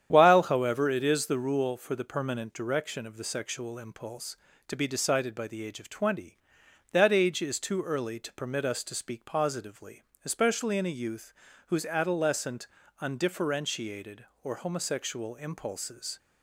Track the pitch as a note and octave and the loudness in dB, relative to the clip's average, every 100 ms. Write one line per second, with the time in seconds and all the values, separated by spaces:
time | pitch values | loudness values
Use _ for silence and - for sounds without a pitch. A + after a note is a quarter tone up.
0 | _ D#3 E3+ F#3 F3 C3 B2 A#2+ C#3+ C3 | _ 10 12 10 6 2 2 2 2 2
1 | C#3 D3+ - C3+ B2+ C#3 C3 B2 - B2+ | 2 2 2 -2 0 0 0 -2 -6 -6
2 | B2 C#3+ C3 A#2+ A2+ - A#2 C#3+ D3+ - | -4 -4 -2 -4 -6 -6 -2 -2 -2 -10
3 | A2+ G#2+ A2 B2 G#2+ - A#2+ A#2+ A2 - | -10 -10 -6 -6 -6 -8 -8 -10 -14 -12
4 | A2 B2 - - _ _ - C#3 C#3 C3 | -12 -10 -12 -14 _ _ -10 -4 -2 0
5 | - C3+ B2+ A2+ A2 A2 G#2+ G#2 G#2 - | 2 2 0 -6 -8 -6 -8 -10 -16 -2
6 | G#3 F3 F2+ _ _ _ - _ _ E3+ | 0 0 -8 _ _ _ -20 _ _ 6
7 | G#3 G3+ F#3 D3+ D3+ - - G3 E3 D3 | 6 6 4 2 -4 -4 -2 -2 0 -2
8 | A#2 A#2 - - B2 C#3 C3+ A#2+ - - | -2 -6 -10 -8 -2 0 0 -2 -4 -8
9 | - A#2 - D#3 D3+ C3 G#2 - G2+ A2 | -6 -10 -4 0 0 0 -10 -16 -18 -20
10 | _ _ - - A#3 A3+ A#3 G3+ F#3 C3+ | _ _ -8 2 2 2 0 0 0 -2
11 | A#2 A2 - _ - - _ E3 D#3 D#3+ | -4 -6 -12 _ -20 -20 _ -2 0 0
12 | D#3+ F3 D#3 C#3+ C#3 B2 - _ - _ | 0 2 2 2 -4 -8 -12 _ -20 _
13 | C#3+ C3 F3+ F3+ D#3+ C#3+ D3+ - A2 G2+ | -6 0 -2 0 -2 -2 -4 -6 -6 -8
14 | G#2 G#2+ - _ C#3 A#2 F3+ F3 - C3+ | -12 -16 -20 _ -8 -6 -4 -4 -2 -4
15 | - B2 A2+ A#2+ D3+ D#3+ A2+ F#2+ - A#2 | -4 -6 -8 -8 -10 -8 -8 -8 -10 -10
16 | - - _ _ | -12 -12 _ _